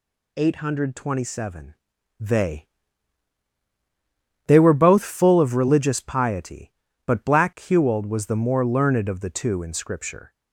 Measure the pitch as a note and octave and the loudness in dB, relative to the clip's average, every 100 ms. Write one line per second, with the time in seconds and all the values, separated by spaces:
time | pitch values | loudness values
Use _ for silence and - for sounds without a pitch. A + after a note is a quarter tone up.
0 | _ _ _ - D#3+ D#3+ D3+ C#3+ C#3 - | _ _ _ -4 -2 -2 -6 -4 -4 -6
1 | D3 C3+ B2 - G#2+ F2 C#2+ - _ _ | -6 -4 -6 -8 -10 -10 -20 -20 _ _
2 | _ _ G#2 A2+ F2+ D2+ _ _ _ _ | _ _ -2 0 0 -6 _ _ _ _
3 | _ _ _ _ _ _ _ _ _ _ | _ _ _ _ _ _ _ _ _ _
4 | _ _ _ _ - D3+ E3 C#3+ E3+ G3+ | _ _ _ _ 4 6 8 6 4 4
5 | - - F3+ F3+ C#3 B2 C3 D3 C#3 A#2+ | 0 0 4 4 2 0 2 2 2 -4
6 | - C3 B2 F#2+ - C#2 - _ _ _ | -6 -2 -2 -2 -8 -18 -20 _ _ _
7 | - A#2+ - D3 F3+ - - F3+ C3+ G#2+ | -4 -2 2 2 2 -6 0 2 2 -2
8 | G#2 A2 G#2 A2 A#2 C3 B2 B2 C#3 B2+ | -2 -6 -4 -4 -2 -2 0 0 2 0
9 | G2+ F#2 G2 - B2 F#2 E2 E2 - F#2 | -2 -6 -8 -6 -4 -4 -6 -10 -10 -10
10 | - - - _ _ | -10 -16 -20 _ _